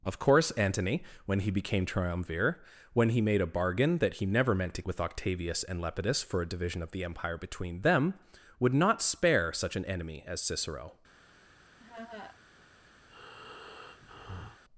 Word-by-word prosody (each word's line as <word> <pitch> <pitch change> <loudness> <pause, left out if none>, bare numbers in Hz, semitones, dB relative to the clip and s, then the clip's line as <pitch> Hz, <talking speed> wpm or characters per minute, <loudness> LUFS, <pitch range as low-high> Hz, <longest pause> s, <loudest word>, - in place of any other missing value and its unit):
Of 95 - -5
course 155 +4 +6
Antony, 95 -3 0 0.2
when 100 0 +1
he 105 +2 -1
became 100 0 -1
Triumvir, 90 -3 -2 0.3
when 115 -1 +4
he 120 0 +2
made 105 -2 +3
a 90 - 0
bargain 90 - +1
that - - +1
he 105 - -4
never 120 +3 +3
meant 90 -2 -3
to - - -6
with - - -6
Octavius 85 -2 -3
and 90 -2 -7
Lepidus 85 -1 -1
for 90 - -3
a 85 - -5
division 90 0 -5
of 80 - -9
the 95 -2 -5
Empire 85 0 -6
between 90 -1 -9
them, 170 - +4 0.4
would 125 +1 +3
not 140 - +5
spare - - +4
such - - -3
an 95 - -3
enemy 80 -6 -7
as - - -5
Cicero. - - -4
95 Hz, 150 wpm, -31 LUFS, 85-105 Hz, 0.4 s, course